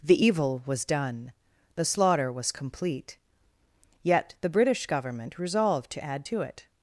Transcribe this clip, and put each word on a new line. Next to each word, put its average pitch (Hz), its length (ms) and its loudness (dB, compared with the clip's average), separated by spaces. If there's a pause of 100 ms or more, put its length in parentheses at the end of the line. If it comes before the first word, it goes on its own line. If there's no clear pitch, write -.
The 175 220 6
evil 143 420 2
was 135 200 -4
done. 127 480 -4 (420)
The 165 100 -2
slaughter 170 460 2
was 123 200 -6
complete. 139 680 -8 (840)
Yet 170 380 2
the 180 80 -2
British 233 380 2
Government 123 540 -6
resolved 180 540 0
to - 120 -8
add 143 220 -6
to 214 180 -4
it. - 240 -10 (160)